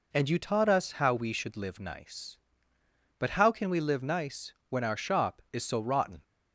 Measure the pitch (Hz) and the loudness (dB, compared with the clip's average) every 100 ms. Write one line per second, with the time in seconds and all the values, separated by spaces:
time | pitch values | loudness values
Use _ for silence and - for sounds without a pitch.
0 | _ 143 139 165 - 208 214 190 - - | _ 0 2 0 0 2 4 4 2 0
1 | 139 123 117 107 117 107 98 92 92 73 | 2 2 -2 -4 -6 -6 -8 -8 -10 -10
2 | 80 - - - _ _ _ _ _ _ | -14 -14 -14 -18 _ _ _ _ _ _
3 | _ _ 123 - 220 220 196 175 151 139 | _ _ -4 4 4 4 -2 0 2 0
4 | 131 175 143 - - _ _ 127 117 107 | 0 -4 -4 -10 -14 _ _ -2 0 -2
5 | - 190 104 - _ 120 - 117 110 139 | 0 2 2 -2 _ -8 -2 -2 0 0
6 | 98 85 _ _ _ | -2 -6 _ _ _